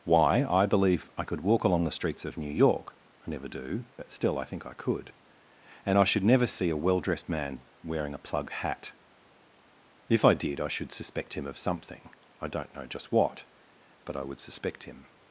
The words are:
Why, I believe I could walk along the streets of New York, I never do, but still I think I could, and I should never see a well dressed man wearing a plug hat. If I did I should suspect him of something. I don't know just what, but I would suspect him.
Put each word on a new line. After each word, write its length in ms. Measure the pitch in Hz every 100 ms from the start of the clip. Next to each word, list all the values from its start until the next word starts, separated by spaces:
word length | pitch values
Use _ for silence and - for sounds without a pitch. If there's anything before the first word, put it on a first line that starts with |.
Why, 440 | - 82 73 104 139
I 160 | 90
believe 460 | 98 101 95 90 -
I 80 | -
could 180 | 85 82
walk 220 | 87 113
along 200 | 107 87
the 80 | 82
streets 340 | - 85 76
of 100 | 76
New 160 | 78 76
York, 440 | 78 131 - - - _ _ -
I 20 |
never 180 | 73 67
do, 380 | 67 65 101 123 -
but 120 | -
still 300 | - 107 71
I 60 |
think 200 | 67 90
I 80 | 69
could, 400 | 64 - 87 - - _ _ _ - - -
and 140 | - 98
I 60 |
should 180 | 98 101
never 240 | 98 127 123
see 240 | - 90
a 60 | 78
well 240 | 85 92
dressed 280 | 87 82 -
man 320 | 80 71 67 - _
wearing 320 | 82 80 73
a 100 | 71
plug 240 | - 78 73
hat. 440 | - 80 - - - _ _ _ _ _ _ _ _ _ _ -
If 160 | 113
I 80 | 131
did 260 | 82 78 71
I 100 | 76
should 220 | - -
suspect 440 | - - - -
him 100 | -
of 140 | 71 -
something. 500 | 98 82 - - - - _ _
I 80 | 80
don't 260 | 85 69
know 140 | 73 64
just 240 | 71 -
what, 340 | 117 78 - - _ _ _ _ _
but 140 | - 69
I 60 |
would 160 | 67 67
suspect 440 | - - 92 -
him. 260 | - 65 69 _ _